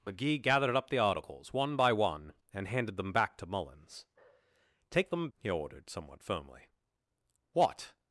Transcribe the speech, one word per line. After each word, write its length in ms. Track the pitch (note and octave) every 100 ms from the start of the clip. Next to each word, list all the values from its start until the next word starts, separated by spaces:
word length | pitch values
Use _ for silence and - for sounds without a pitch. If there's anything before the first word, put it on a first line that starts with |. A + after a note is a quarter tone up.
McGee 360 | - F#2+ C#3 D3+
gathered 340 | B2+ C#3 C3+
up 140 | B2+ -
the 80 | C3
articles, 560 | G#2 E2+ - C#2 -
one 220 | B2+ C#3
by 180 | C#3+ B2+
one, 400 | G#2+ G2+ D2+ D2+ - _
and 160 | G2 G2
handed 300 | B2 A2+ G2
them 160 | F#2+
back 240 | G#2 G#2 -
to 100 | F2
Mullins. 600 | G2 D2 C#2+ D2+ - - _ - _ _ _ _ _ _
"Take 200 | F#3 F#3+
them," 180 | E3+ D#3+ _
he 120 | G#2+
ordered, 400 | E2+ D2 - D#2
somewhat 360 | - D2+ C#2
firmly. 460 | - F2+ C#2 B1+ - _ _ _ _ _ _ _ _
"What!" 420 | E3+ B2 - - _ _